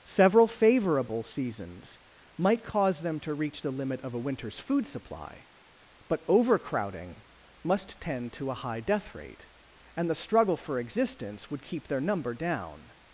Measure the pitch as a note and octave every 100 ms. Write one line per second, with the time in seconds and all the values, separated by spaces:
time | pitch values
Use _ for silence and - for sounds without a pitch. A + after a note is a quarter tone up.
0 | - - F#3+ G#3+ A3+ - A3 B3+ G3 C#3+
1 | A#2 A2+ A2 - B2 G#2+ F2 F2+ - -
2 | - - - - F3+ A3+ - G#3+ G3 D#3
3 | E3 D#3 D#3+ D3 D3+ - D3 C3+ C3+ C3
4 | C3 A#2+ C3 C3+ A#2 - - C#4 A#3 -
5 | - - - - - - - - - -
6 | - D#3+ - G3 A#3+ G3+ - C3+ G2+ F#2
7 | F2+ - - - - - D#3+ G3 - -
8 | E3 B2+ A#2+ - C3+ B2 B2+ A#2 A#2 G#3
9 | - - C#2+ - - - - - - -
10 | E3+ D#3 - A3+ G#3+ D#3+ - B2+ A#2+ A3
11 | C4 - G#2 G#2 - C#3+ - E3 - C#3
12 | D#3 G3 B2 A#2+ E3+ C#3 E2+ D2+ - -
13 | -